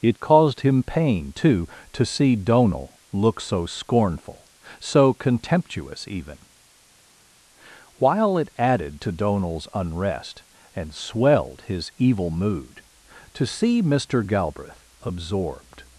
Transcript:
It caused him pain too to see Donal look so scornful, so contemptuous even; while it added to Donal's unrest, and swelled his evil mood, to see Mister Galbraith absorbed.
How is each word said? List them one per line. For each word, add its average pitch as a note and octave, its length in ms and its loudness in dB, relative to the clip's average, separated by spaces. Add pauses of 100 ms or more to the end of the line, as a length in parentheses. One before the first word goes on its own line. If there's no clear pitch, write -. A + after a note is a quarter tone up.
It A2+ 180 2
caused D#3 420 4
him C3+ 220 4
pain G2+ 520 -2
too G2+ 340 2 (240)
to - 120 0
see C3+ 300 2
Donal G2+ 640 0 (120)
look G#2 280 0
so F2 260 -4
scornful, - 800 -2 (340)
so C3+ 320 4
contemptuous A#2 960 -4
even; C#2+ 300 -10 (1600)
while F#3+ 420 2
it D#3+ 220 -2
added F#2+ 440 0
to G#2+ 100 -4
Donal's F2+ 600 -2
unrest, F2 720 -4 (320)
and D#2+ 200 -10
swelled A2+ 720 0
his F2+ 320 -6
evil G#2 320 2
mood, E2+ 500 -4 (520)
to C3+ 120 -2
see A#3 380 0
Mister C#3 400 0
Galbraith F2 640 -4 (160)
absorbed. F2 800 -8 (140)